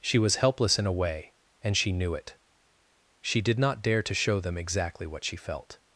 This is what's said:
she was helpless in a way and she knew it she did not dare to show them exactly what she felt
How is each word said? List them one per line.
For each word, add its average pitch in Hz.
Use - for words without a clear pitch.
she -
was 107
helpless 131
in 104
a 98
way 87
and 101
she -
knew 90
it -
she -
did 110
not 135
dare 110
to 101
show 101
them 90
exactly 85
what 78
she -
felt -